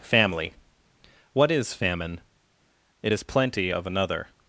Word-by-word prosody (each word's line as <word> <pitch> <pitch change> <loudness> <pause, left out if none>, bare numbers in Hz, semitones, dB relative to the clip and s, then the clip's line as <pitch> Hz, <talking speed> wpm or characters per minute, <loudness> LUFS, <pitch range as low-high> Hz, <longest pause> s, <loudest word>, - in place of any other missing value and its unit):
Family. 95 -8 +4 0.8
What 145 +4 +5
is 145 -8 +1
famine. 85 -1 -2 0.8
It 110 - +1
is 105 - +1
plenty 120 -9 +1
of 90 +1 -3
another. 95 0 -2
95 Hz, 120 wpm, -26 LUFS, 90-120 Hz, 0.8 s, What